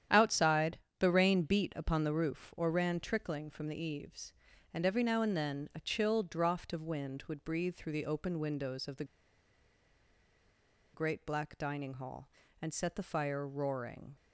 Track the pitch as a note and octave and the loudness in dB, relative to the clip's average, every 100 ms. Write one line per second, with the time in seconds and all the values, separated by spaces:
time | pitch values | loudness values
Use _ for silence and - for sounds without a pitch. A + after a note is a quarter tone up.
0 | _ G#3 A3+ - D#3+ D#3 D#3+ - _ _ | _ 6 6 4 4 4 2 -2 _ _
1 | F#3 F3+ F#3 F#3+ D3+ G3+ F#3 - - D#3+ | 4 6 6 6 4 2 2 -2 0 2
2 | D3+ D#3 D#3+ - - - E3 E3+ F3 F3 | 2 2 0 -2 -12 -2 0 2 2 0
3 | - A3 - D3 D3+ - D3+ D3+ E3 D3 | -2 -4 -4 -6 -6 -6 -6 -4 -4 -6
4 | - - - _ - - _ E3 F3+ G#3+ | -8 -14 -16 _ -20 -20 _ 0 0 2
5 | A#3+ A3+ A3 F3+ D3 C#3 D3 D#3 - - | 2 2 2 0 0 -4 -6 -8 -6 0
6 | G#3+ A3 F3+ E3 E3+ F3 - E3 D#3+ D3+ | 2 2 0 0 2 0 -4 -6 -4 -4
7 | C#3 C3+ - D3 - E3 F3+ F3 - D3+ | -4 -6 -8 -8 -2 0 0 -2 -4 -4
8 | D3 D3+ F#3 E3 D3+ D3 C3+ C3 - C3+ | -2 -2 -2 -2 -2 -2 -4 -4 -8 -8
9 | C#3+ _ _ _ _ _ _ _ _ _ | -10 _ _ _ _ _ _ _ _ _
10 | _ _ _ _ _ _ _ _ _ - | _ _ _ _ _ _ _ _ _ -4
11 | D#3 D#3 - D3+ D3+ - D3 C#3+ C3+ B2+ | -4 -2 -4 -4 -4 -6 -6 -4 -6 -8
12 | C3 B2+ C3+ _ _ _ D#3+ - F3 - | -10 -12 -14 _ _ _ -8 -4 -4 -4
13 | F#3 D#3+ C#3+ C#3+ C#3+ C#3 C#3 C3 A#2+ - | -4 -2 -2 -4 -6 -2 -2 -2 -6 -10
14 | - C#3 _ | -16 -20 _